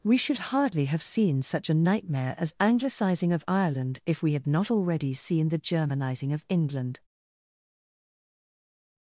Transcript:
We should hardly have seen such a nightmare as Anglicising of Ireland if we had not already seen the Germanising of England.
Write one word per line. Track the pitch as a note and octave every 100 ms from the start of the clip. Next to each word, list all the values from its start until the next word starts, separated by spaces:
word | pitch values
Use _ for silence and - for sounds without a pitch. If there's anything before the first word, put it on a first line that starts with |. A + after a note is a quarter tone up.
We | G#3 B3+
should | - C4+
hardly | - C4+ C#4 E3
have | C#3 D#3+
seen | - - G3+ C3+
such | C3 D#3+ -
a |
nightmare | D#3+ E3+ G#3 F3+ C3+ B2+ -
as | E3+ -
Anglicising | G#3 A#3+ C4 - G3 F3 F3
of | E3+ -
Ireland | F#3+ F3+ C3 C3 C3 -
if | D#3+
we | D#3+
had | D3 C#3+
not | D#3 G#3
already | A3 F3 D#3+ C#3
seen | C3 - E3 D#3
the | D#3+
Germanising | - E3+ D3+ C#3 C3 B2+ C#3
of | D3+ -
England. | F3+ D3 C#3 B2 B2+ _ _ _ _ _ _ _ _ _ _ _ _ _ _ _ _ _ _ _ _ _